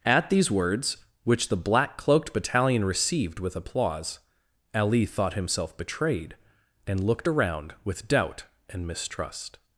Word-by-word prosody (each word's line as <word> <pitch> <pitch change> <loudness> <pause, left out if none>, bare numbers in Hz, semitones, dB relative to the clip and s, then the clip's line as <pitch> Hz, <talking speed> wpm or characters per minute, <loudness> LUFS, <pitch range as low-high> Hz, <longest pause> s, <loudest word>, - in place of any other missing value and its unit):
At 170 +2 +5
these 190 - +5
words; 100 +7 0 0.2
which 120 0 +3
the 105 - +1
black 115 +10 +2
cloaked 150 +1 +3
battalion 125 -3 +3
received 95 - +1
with 90 0 -5
applause, - - -3 0.5
Ali 110 +1 +3
thought 95 -1 -2
himself 90 -3 -2
betrayed, - - -3 0.5
and 95 -1 -1
looked 115 - +1
around 85 - 0
with - - -6
doubt - - +1 0.2
and 90 -1 -8
mistrust. 85 - -7
105 Hz, 135 wpm, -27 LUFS, 95-130 Hz, 0.5 s, At